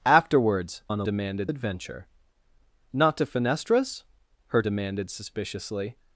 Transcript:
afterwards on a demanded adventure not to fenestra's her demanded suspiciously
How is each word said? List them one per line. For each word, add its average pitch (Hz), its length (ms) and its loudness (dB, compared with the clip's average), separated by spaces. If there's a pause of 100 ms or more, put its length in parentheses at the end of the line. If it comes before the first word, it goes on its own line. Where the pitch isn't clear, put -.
afterwards 120 800 4
on 104 120 -2
a 101 60 -2
demanded 101 480 -2
adventure 98 600 -6 (840)
not 151 240 4
to 156 80 2
fenestra's 127 800 0 (440)
her 117 140 2
demanded 101 480 -2
suspiciously 104 880 -8 (200)